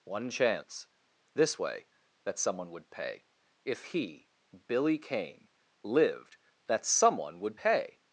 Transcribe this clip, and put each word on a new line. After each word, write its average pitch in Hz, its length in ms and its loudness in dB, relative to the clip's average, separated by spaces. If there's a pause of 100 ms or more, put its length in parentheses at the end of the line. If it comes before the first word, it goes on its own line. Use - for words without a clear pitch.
one 107 260 -6
chance... 110 580 0 (460)
this 151 260 4
way... 64 280 -4 (380)
that 98 140 -4
someone 90 320 -2
would 82 200 -14
pay... 58 340 -8 (400)
if 123 220 -4
he, 92 440 -6 (380)
Billy 147 300 2
Kane, 101 500 -6 (340)
lived, 101 540 2 (300)
that 113 180 0
someone 87 540 2
would 104 180 -4
pay! - 460 -2 (120)